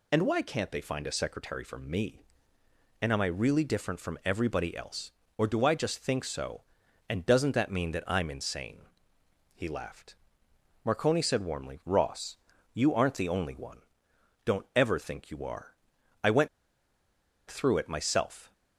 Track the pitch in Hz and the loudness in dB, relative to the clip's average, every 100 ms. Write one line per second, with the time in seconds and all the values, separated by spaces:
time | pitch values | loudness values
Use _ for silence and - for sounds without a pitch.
0 | _ 151 214 339 - 123 92 76 - 73 | _ 2 4 0 -2 -4 -2 -4 -4 -6
1 | 69 - 80 - - 65 - 62 67 87 | -4 -2 -4 -6 -8 -10 -10 -12 -4 -2
2 | 107 - _ _ _ _ _ _ _ _ | -2 -6 _ _ _ _ _ _ _ _
3 | 113 107 95 90 123 147 151 104 - 87 | 0 2 2 2 2 2 2 -2 -2 -6
4 | - 80 92 98 117 90 85 - - - | -6 -4 -2 0 2 2 -2 -6 -10 -12
5 | - _ _ - 110 110 135 160 117 - | -14 _ _ -2 0 4 2 2 -2 -2
6 | - 131 - - 64 - _ _ _ _ | -2 -2 -4 -6 -6 -10 _ _ _ _
7 | _ 95 85 123 143 123 104 95 85 80 | _ -4 4 4 6 2 0 -2 -2 -4
8 | - 92 80 69 - 73 58 - - _ | 0 0 0 -4 -6 -6 -10 -16 -20 _
9 | _ _ _ _ _ _ 85 71 57 - | _ _ _ _ _ _ -6 -6 -8 -16
10 | - - _ _ _ _ _ _ 117 110 | -20 -20 _ _ _ _ _ _ -2 2
11 | 151 170 - 120 90 71 67 67 - 95 | 2 2 2 0 0 -6 -6 -12 4 4
12 | 76 - - - _ _ _ 107 143 113 | 4 -2 -12 -14 _ _ _ 2 2 4
13 | 135 131 87 95 76 67 - - _ _ | 2 2 0 0 -2 -8 -14 -16 _ _
14 | _ _ _ _ - 98 - 123 123 82 | _ _ _ _ -2 -2 0 2 2 2
15 | - 71 - 71 65 57 - _ _ _ | -2 -12 -10 -10 -8 -8 -12 _ _ _
16 | _ _ 107 113 151 _ _ _ _ _ | _ _ 4 4 2 _ _ _ _ _
17 | _ _ _ _ - - 139 90 - 76 | _ _ _ _ -18 -2 2 2 0 -4
18 | - - - - - _ _ | 0 0 0 -8 -20 _ _